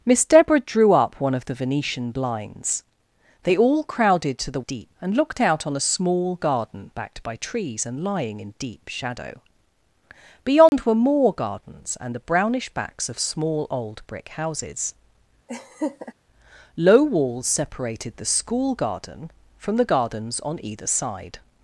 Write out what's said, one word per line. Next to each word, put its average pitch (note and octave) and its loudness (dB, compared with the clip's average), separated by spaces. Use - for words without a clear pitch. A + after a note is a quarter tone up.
Miss B3 4
Deborah D#4 8
drew A3 6
up B2+ 4
one C3+ 2
of B2 -6
the C#3 -8
Venetian B2+ -2
blinds. A2+ -6
They F3+ 2
all C4 4
crowded F3+ 0
to - -8
the C3 -6
deep - -12
and F#3 -4
looked D4+ 0
out E3 2
on C#3+ -2
a - -2
small F3+ 0
garden A#2 -4
backed - -12
by A2+ -8
trees C#3+ -6
and B2+ -8
lying D3+ -4
in G2+ -12
deep - -10
shadow. F#2+ -10
Beyond D4+ 8
were A3+ 2
more B3+ 4
gardens - -8
and B2 -8
the A#2+ -8
brownish G#3+ -2
backs - -8
of A#2+ -10
small D#3 -4
old A2+ -6
brick - -12
houses. - -8
Low F#3+ 8
walls C#3 0
separated - -6
the - -12
school B3+ -2
garden - -6
from G#3 -2
the A#3+ 4
gardens A#2 -2
on D#3 -6
either G#2+ -10
side. F#2 -6